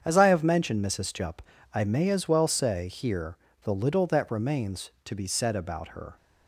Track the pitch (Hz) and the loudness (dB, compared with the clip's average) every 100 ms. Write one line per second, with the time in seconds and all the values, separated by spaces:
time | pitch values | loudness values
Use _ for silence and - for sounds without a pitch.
0 | 165 170 196 175 160 170 - 110 98 - | 2 6 6 6 4 2 2 -2 -2 -4
1 | 95 - 85 - - - - 107 104 120 | -6 -6 -8 -8 -20 -20 -8 -2 0 2
2 | 185 196 - 160 160 - 127 92 90 - | 2 0 2 2 2 0 0 -2 -6 -6
3 | 127 92 80 - _ _ - 98 127 185 | -4 -2 -6 -12 _ _ -4 0 0 0
4 | 175 156 117 110 120 147 101 92 - _ | 2 0 0 -2 -2 -2 -4 -6 -12 _
5 | - 101 95 - 117 104 85 80 82 - | -10 -8 -4 -2 -2 -2 -4 -8 -10 -14
6 | - - _ _ | -16 -18 _ _